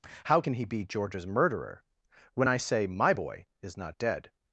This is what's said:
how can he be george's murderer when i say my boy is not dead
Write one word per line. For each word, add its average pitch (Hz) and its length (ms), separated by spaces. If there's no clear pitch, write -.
how 160 160
can 147 140
he 120 120
be 107 200
george's 98 420
murderer 98 560
when 127 140
i 127 100
say 110 300
my 104 260
boy 76 360
is 95 140
not 85 220
dead 113 320